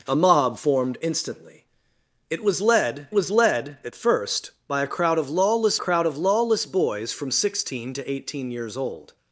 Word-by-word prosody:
A 135 Hz, -, 0 dB
mob 150 Hz, -, +5 dB
formed 130 Hz, 0 st, 0 dB
instantly. 165 Hz, -1 st, -5 dB, 0.6 s
It 165 Hz, -, -4 dB
was 200 Hz, -3 st, +1 dB
led 175 Hz, -, +2 dB
was 200 Hz, -2 st, +1 dB
led, 210 Hz, -11 st, +2 dB
at 120 Hz, -, -10 dB
first, -, -, 0 dB, 0.2 s
by 140 Hz, 0 st, -1 dB
a 140 Hz, -, -1 dB
crowd 165 Hz, -1 st, +1 dB
of 145 Hz, -4 st, -1 dB
lawless 210 Hz, +6 st, +2 dB
crowd 170 Hz, -2 st, +1 dB
of 155 Hz, -4 st, -1 dB
lawless 215 Hz, +6 st, +2 dB
boys 115 Hz, -, -2 dB
from 140 Hz, -2 st, -7 dB
sixteen 130 Hz, -, -1 dB
to 140 Hz, 0 st, -6 dB
eighteen 135 Hz, -1 st, -6 dB
years 120 Hz, -2 st, -7 dB
old. 135 Hz, 0 st, -7 dB
150 Hz, 165 wpm, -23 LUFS, 135-195 Hz, 0.6 s, mob